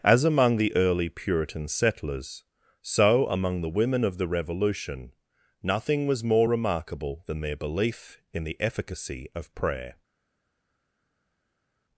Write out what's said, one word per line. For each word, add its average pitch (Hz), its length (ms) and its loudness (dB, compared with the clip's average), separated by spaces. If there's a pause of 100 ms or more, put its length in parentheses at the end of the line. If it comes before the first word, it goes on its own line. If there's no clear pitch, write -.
As 117 200 6
among 135 340 4
the 107 180 2
early 87 340 2
Puritan 80 580 -2
settlers, 73 760 -4 (380)
so 110 460 4
among 92 340 -2
the 82 80 -4
women 120 340 0
of 92 140 -2
the 92 100 -2
Revolution, 85 880 -4 (480)
nothing 113 460 0
was 131 160 0
more 113 260 4
remarkable 80 800 -2
than 78 140 -6
their 76 160 -4
belief 87 640 -4 (100)
in - 140 -6
the 80 160 -8
efficacy 80 760 -6
of - 200 -10
prayer. 64 420 -4 (2000)